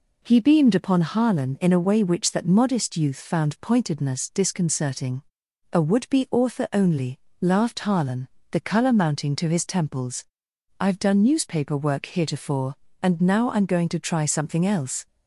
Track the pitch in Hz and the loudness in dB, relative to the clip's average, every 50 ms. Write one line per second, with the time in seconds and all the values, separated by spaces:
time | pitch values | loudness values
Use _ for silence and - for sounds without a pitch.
0 | _ _ _ _ _ - 233 240 208 285 302 311 285 240 190 175 - - 185 175 | _ _ _ _ _ 4 4 4 6 6 4 6 6 6 4 4 2 2 2 2
1 | 165 147 - 214 233 233 196 147 131 131 135 - 180 175 180 180 170 196 208 226 | 2 0 0 0 0 2 2 0 0 -2 -4 0 2 2 4 4 2 2 2 2
2 | 214 175 175 175 - - - 165 - 165 185 214 254 254 269 220 - - - 165 | 2 2 0 0 -2 -4 -4 -2 0 2 4 4 4 2 0 -2 -4 -4 -2 -2
3 | 151 143 135 - - - 185 165 156 151 - _ - - 233 247 220 - 165 143 | 0 -2 -2 -4 -6 -4 -2 0 0 -2 -4 _ -4 0 0 0 0 -2 -4 -4
4 | 143 135 131 131 - - _ 202 190 - - - 180 160 - - 160 139 131 - | -2 -4 -4 -6 -8 -6 _ -2 -2 -2 -2 -2 -2 -2 -2 -2 -4 -4 -4 -4
5 | 135 127 127 135 _ _ _ _ _ _ _ _ _ _ - 175 156 151 202 254 | -6 -6 -6 -8 _ _ _ _ _ _ _ _ _ _ -2 0 2 2 0 0
6 | - _ - 269 254 _ - 240 254 247 - - 254 - - 202 196 180 160 139 | 0 _ -2 -2 0 _ 0 0 0 0 -2 -6 -6 -2 0 0 2 2 2 0
7 | 131 127 131 _ _ - _ _ 190 175 185 202 226 233 - - - 208 202 175 | -4 -6 -8 _ _ -20 _ _ 0 0 2 2 0 -2 -4 -6 -4 -2 0 0
8 | 147 131 123 127 131 _ _ - _ _ - 170 _ - 175 220 247 262 240 214 | 0 -2 -4 -6 -8 _ _ -20 _ _ -6 -6 _ 0 0 2 2 4 2 2
9 | 175 156 147 - - 143 143 - 180 156 170 170 - - - 185 160 143 - 131 | 2 0 -2 -2 -2 -4 -2 -2 -2 -2 -2 -2 -2 -2 -2 -2 -2 -2 -4 -6
10 | 123 123 127 - - _ _ _ _ _ _ _ _ _ _ _ 185 196 185 - | -6 -6 -8 -12 -14 _ _ _ _ _ _ _ _ _ _ _ -2 -2 -2 0
11 | - 196 196 202 202 254 302 320 - - - 156 139 - 151 139 147 151 139 139 | 0 2 4 4 4 4 2 0 -2 -4 -4 -4 -2 -2 -4 -2 0 -2 -2 -2
12 | - - - 180 165 143 151 135 - - 143 135 131 131 143 _ - - - _ | -6 -6 -4 -4 -2 -2 -4 -8 -6 -4 -4 -4 -4 -6 -8 _ -20 -20 -12 _
13 | - 185 180 165 180 180 196 214 240 254 - 214 196 180 185 175 170 165 - 165 | 0 0 2 2 2 2 2 2 0 0 0 -2 0 0 0 0 0 -2 -4 -6
14 | - - 180 160 151 147 - 165 147 151 - 165 175 196 214 170 131 131 - - | -4 -2 -2 -2 -2 -2 -2 -4 -4 -2 -2 0 0 0 0 -2 -4 -6 -8 -10
15 | - _ _ _ _ | -12 _ _ _ _